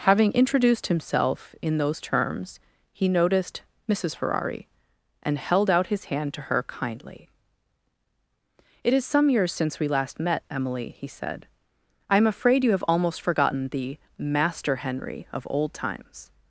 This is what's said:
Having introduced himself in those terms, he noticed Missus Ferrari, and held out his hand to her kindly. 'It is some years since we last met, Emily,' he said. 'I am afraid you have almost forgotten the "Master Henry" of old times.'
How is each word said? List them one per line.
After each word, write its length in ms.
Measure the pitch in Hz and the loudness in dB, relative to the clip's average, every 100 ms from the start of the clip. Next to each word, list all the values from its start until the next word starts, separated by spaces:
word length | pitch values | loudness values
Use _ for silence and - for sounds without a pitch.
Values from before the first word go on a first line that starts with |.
Having 260 | - 202 208 | 4 4 4
introduced 560 | 233 254 269 240 233 - | 4 2 4 4 2 0
himself 640 | 170 - 135 131 143 - - | -2 0 0 0 -2 -10 -6
in 160 | 160 156 | -2 0
those 240 | 147 156 | 0 -4
terms, 580 | - 127 127 160 180 - _ _ _ | -2 -2 0 -4 -10 -14 _ _ _
he 160 | _ 185 | _ 0
noticed 540 | 180 175 190 185 - _ _ - | 2 2 2 -2 -12 _ _ -4
Missus 280 | 202 160 | -2 -2
Ferrari, 520 | - - - - - - _ _ _ _ _ | -4 -2 -2 -2 -8 -12 _ _ _ _ _
and 160 | - 143 | -4 -4
held 320 | - 185 202 | 2 2 4
out 240 | 175 185 | 2 2
his 120 | 202 | -4
hand 280 | - 143 147 | -4 -4 -4
to 80 | - | -8
her 220 | - 123 | -2 -2
kindly. 680 | - - 123 113 - - - _ _ _ _ _ _ _ _ _ _ _ _ _ _ _ | -2 -6 -6 -6 -12 -18 -20 _ _ _ _ _ _ _ _ _ _ _ _ _ _ _
'It 120 | - | 0
is 100 | 269 | 2
some 240 | - 285 294 | 2 2 4
years 240 | 247 180 | 4 0
since 260 | - 156 - | 0 -2 0
we 80 | 147 | 0
last 320 | 139 135 - | 0 -2 -4
met, 240 | 170 165 _ | -2 -2 _
Emily,' 460 | 143 131 127 - - | -4 -2 -4 -6 -10
he 80 | |
said. 400 | 139 - - - - _ _ _ _ _ - | -12 -8 -8 -8 -14 _ _ _ _ _ 0
'I 80 | 202 | 4
am 100 | 220 | 4
afraid 360 | - 247 262 | 2 2 4
you 80 | 247 | 4
have 100 | 190 - | 2 2
almost 340 | 170 175 - | 2 2 0
forgotten 460 | - 156 139 135 131 | -2 2 2 0 -4
the 320 | 139 127 147 _ - | -4 -6 -8 _ -8
"Master 600 | 147 147 165 - - 135 | -2 0 0 -2 -4 -2
Henry" 500 | 135 131 - - - | -2 -6 -6 -10 -8
of 140 | - - | -8 -4
old 200 | 143 151 | -2 -2
times.' 600 | - 107 - - - - _ _ | -4 -6 -6 -14 -20 -20 _ _